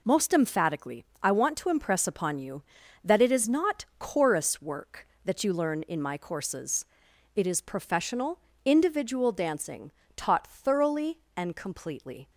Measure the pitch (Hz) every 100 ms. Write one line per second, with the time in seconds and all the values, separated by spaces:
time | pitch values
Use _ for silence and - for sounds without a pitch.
0 | 220 302 - 339 240 196 160 147 127 117
1 | _ _ 190 202 277 311 359 311 - 185
2 | - - 160 147 135 139 _ - - -
3 | 180 208 247 262 220 262 403 - - _
4 | - 294 269 175 - - 147 139 - -
5 | - _ - 180 208 170 160 156 - 165
6 | 143 147 - 156 - 135 131 - - _
7 | _ _ _ - 185 175 - 196 - 175
8 | - 247 277 359 _ _ 269 302 339 302
9 | 233 254 247 190 170 151 - 131 113 _
10 | _ - - 180 - - - 285 294 294
11 | 302 330 _ - 175 - 190 175 165 135
12 | 135 131 139